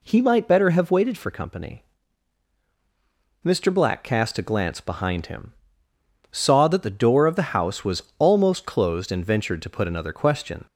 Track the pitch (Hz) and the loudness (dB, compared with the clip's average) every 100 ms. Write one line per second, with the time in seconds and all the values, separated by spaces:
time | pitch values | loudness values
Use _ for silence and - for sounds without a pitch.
0 | - 220 254 233 226 185 190 170 175 185 | 2 2 4 2 4 4 4 2 2 2
1 | 233 208 - - 82 90 82 113 _ _ | 0 -4 -10 -8 -10 -10 -12 -14 _ _
2 | _ _ _ _ _ _ _ _ _ _ | _ _ _ _ _ _ _ _ _ _
3 | _ _ _ _ 165 180 190 190 139 - | _ _ _ _ -2 0 0 2 0 -2
4 | - 113 110 - 101 107 87 - - 92 | -2 0 0 -4 -2 -2 -2 -4 -10 -4
5 | 90 87 - 53 - _ _ _ _ _ | -4 -4 -6 -14 -14 _ _ _ _ _
6 | _ _ _ - - 139 156 185 107 98 | _ _ _ -4 4 4 4 0 -4 0
7 | 117 135 156 165 160 98 87 - 101 90 | 4 4 2 0 -2 -2 -2 -4 -4 -6
8 | - _ 160 208 190 180 - - 90 85 | -8 _ 2 4 2 0 -4 0 0 0
9 | 92 90 90 107 - 85 87 - 90 85 | -4 -6 -2 -2 -2 -6 -6 -4 -4 -4
10 | 82 - 147 147 - - - | -6 -2 -2 -2 -8 -12 -12